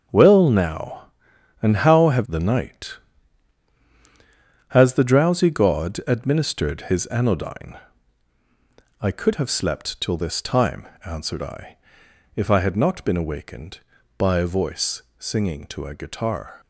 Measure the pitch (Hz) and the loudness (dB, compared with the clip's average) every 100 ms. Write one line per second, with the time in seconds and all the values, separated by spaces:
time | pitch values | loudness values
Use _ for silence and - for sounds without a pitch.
0 | _ 98 165 302 170 104 85 78 - - | _ 6 8 8 6 4 2 -4 -10 -14
1 | - _ _ _ _ _ 110 107 151 160 | -20 _ _ _ _ _ 0 2 4 6
2 | 165 127 104 82 87 123 69 _ - - | 4 2 -2 -2 0 -2 -4 _ -18 -18
3 | _ _ _ _ _ _ _ _ _ _ | _ _ _ _ _ _ _ _ _ _
4 | _ _ _ _ _ _ _ 127 131 135 | _ _ _ _ _ _ _ 4 4 4
5 | 123 131 170 175 175 151 98 76 85 - | 4 4 4 2 0 4 2 2 -4 -6
6 | - 117 - 151 147 - 73 73 - 90 | -4 -2 0 -2 -2 -4 -4 -4 -4 -4
7 | - 117 123 85 - - - - _ _ | -2 -2 0 -2 -6 -12 -18 -20 _ _
8 | _ _ _ _ _ _ _ _ _ _ | _ _ _ _ _ _ _ _ _ _
9 | 104 - - 220 127 - 90 73 - - | -6 0 -2 -2 -4 -2 -4 -4 -8 -8
10 | - 85 82 - - 127 107 - - _ | -6 -4 -4 -6 -2 0 0 -4 -18 _
11 | 87 82 - 78 71 - - _ _ _ | -12 -10 -8 -8 -10 -12 -18 _ _ _
12 | _ _ _ - 104 98 95 95 160 - | _ _ _ -6 2 2 2 0 0 0
13 | - 87 78 73 - - 85 - _ _ | -2 -2 -2 -8 -12 -16 -16 -18 _ _
14 | _ _ 95 90 87 95 82 - - - | _ _ 0 2 0 -2 -4 -4 -8 -8
15 | _ _ - 113 101 73 - - 71 73 | _ _ -8 -4 -4 -6 -12 -10 -10 -10
16 | 82 - 113 90 50 - | -14 -8 -6 -6 -12 -20